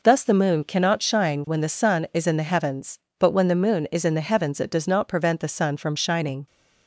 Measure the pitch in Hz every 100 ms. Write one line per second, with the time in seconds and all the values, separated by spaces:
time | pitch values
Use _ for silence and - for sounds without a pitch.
0 | 220 277 - 202 190 160 147 190 185 196
1 | - 214 175 143 147 160 151 - 220 175
2 | 160 170 165 156 156 180 147 135 - -
3 | _ _ 175 190 185 175 202 190 151 170
4 | 165 160 156 220 151 143 - 165 170 185
5 | - 180 170 160 156 - 156 143 156 147
6 | - 170 147 135 143 _ _ _